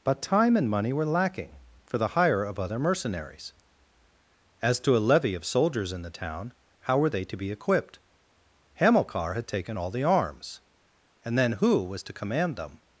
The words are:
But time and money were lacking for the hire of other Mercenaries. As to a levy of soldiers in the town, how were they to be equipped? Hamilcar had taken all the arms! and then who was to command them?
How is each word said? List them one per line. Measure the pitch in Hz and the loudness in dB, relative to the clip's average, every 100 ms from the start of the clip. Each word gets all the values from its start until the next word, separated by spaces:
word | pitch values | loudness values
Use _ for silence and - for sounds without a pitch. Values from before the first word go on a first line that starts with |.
But | - 139 | 0 -2
time | - 196 233 233 | 2 2 4 4
and | 120 | 4
money | 104 110 | 2 0
were | 139 | 0
lacking | 156 165 190 - 87 - - - | 0 0 0 -4 -12 -16 -20 -20
for | _ 117 | _ -2
the | 107 | 0
hire | 170 175 101 | 2 4 2
of | 101 104 | 0 -4
other | 92 113 | -4 -2
Mercenaries. | 156 185 123 90 71 69 - _ _ _ _ _ _ _ _ _ _ _ | -2 -2 -2 -6 -8 -14 -20 _ _ _ _ _ _ _ _ _ _ _
As | 117 123 | -2 0
to | - 120 | 2 4
a | |
levy | 107 151 131 | 6 4 4
of | 90 | -4
soldiers | - 123 165 127 92 | -2 0 2 0 -4
in | 90 | -6
the | 85 - | -10 -8
town, | 82 78 117 - _ _ | -8 -8 -10 -14 _ _
how | - 131 | 0 2
were | 156 | 2
they | 101 | -2
to | 92 95 | -4 -6
be | 98 | -6
equipped? | 104 - 190 - - _ _ _ _ _ _ _ | -6 0 0 0 -20 _ _ _ _ _ _ _
Hamilcar | - 190 233 - 95 85 | 2 4 4 2 -4 -2
had | 101 117 | -4 -4
taken | 101 90 104 | -6 -4 -6
all | 87 | -4
the | 117 | -2
arms! | 147 185 92 - - - _ _ _ _ _ _ | 2 2 0 -6 -16 -18 _ _ _ _ _ _
and | 120 120 | -2 2
then | 123 104 | 2 2
who | 226 170 | 2 2
was | 92 98 | -2 -8
to | - | -12
command | - 101 127 175 | -10 -4 -2 -2
them? | 104 76 62 _ _ | -4 -10 -14 _ _